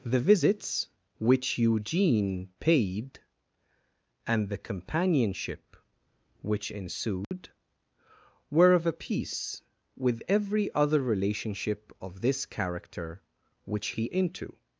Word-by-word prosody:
The 125 0 +1
visits 205 - +3 0.3
which 130 +3 +3
Eugene 110 - +2
paid, 120 - +1 1.1
and 110 -3 +1
the 100 - -3
companionship 115 - -1 0.6
which 105 0 -2
ensued, 100 - -5 1.0
were 175 +5 +8
of 170 -1 +3
a 165 - +2
piece - - -4 0.3
with 125 -3 -1
every 205 +1 +1
other 150 -1 +3
relationship 105 -1 -2
of 95 0 -11
this 135 +3 +1
character 90 -1 -6 0.4
which 105 -1 -3
he 115 - -2
into. 185 -2 -2
115 Hz, 95 wpm, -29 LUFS, 100-160 Hz, 1.1 s, were